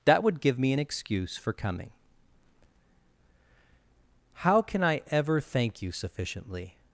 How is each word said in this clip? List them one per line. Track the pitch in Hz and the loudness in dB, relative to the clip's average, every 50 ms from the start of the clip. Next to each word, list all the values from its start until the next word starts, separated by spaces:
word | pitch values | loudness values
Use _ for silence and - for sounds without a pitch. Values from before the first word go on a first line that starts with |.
| _ | _
That | 147 151 170 | 6 4 6
would | 208 226 180 139 | 4 0 -2 2
give | - 143 127 120 | 0 0 2 2
me | 131 131 | 0 2
an | 135 143 | 2 0
excuse | 147 - - - - - 110 95 92 - - | -2 -4 -8 -12 -4 -2 -2 -2 -2 -4 -8
for | - - - | -6 -6 -6
coming." | 101 - - 101 90 87 90 - - _ _ _ _ _ _ _ _ _ _ _ _ _ - _ _ _ _ _ _ _ _ _ _ _ _ _ _ _ _ _ _ _ _ _ _ _ _ _ _ _ _ _ _ _ _ _ | -6 -4 -4 -4 -4 -6 -8 -14 -18 _ _ _ _ _ _ _ _ _ _ _ _ _ -20 _ _ _ _ _ _ _ _ _ _ _ _ _ _ _ _ _ _ _ _ _ _ _ _ _ _ _ _ _ _ _ _ _
"How | _ - - 180 196 226 | _ -2 2 4 4 4
can | 220 - - 196 | 2 2 -2 0
I | 180 170 156 - - - | 2 2 0 0 -2 0
ever | 151 151 143 151 160 151 | 0 0 2 2 0 0
thank | - - - 131 120 113 - - | 0 0 0 0 0 0 -2 -4
you | 98 90 | -8 -8
sufficiently?" | - - - 98 _ - 95 - - 95 90 - 92 90 90 92 - _ _ _ | -6 -6 -8 -8 _ -6 -6 -6 -6 -10 -10 -8 -10 -10 -10 -10 -16 _ _ _